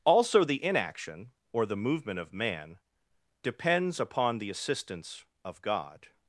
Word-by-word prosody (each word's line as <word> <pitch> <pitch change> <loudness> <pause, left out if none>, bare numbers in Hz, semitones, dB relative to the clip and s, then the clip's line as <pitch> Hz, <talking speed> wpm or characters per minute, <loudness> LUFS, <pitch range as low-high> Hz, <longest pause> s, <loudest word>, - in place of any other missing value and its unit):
Also 235 -3 +8
the 145 -3 0
inaction, 115 - -1 0.2
or 115 -1 +2
the 105 -1 -4
movement 125 - -2
of 85 -1 -8
man, 95 -5 -4 0.6
depends 175 0 +1
upon 120 -3 +1
the 105 -1 -6
assistance 95 - -5 0.2
of - - -11
God. - - -4
115 Hz, 135 wpm, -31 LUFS, -, 0.6 s, Also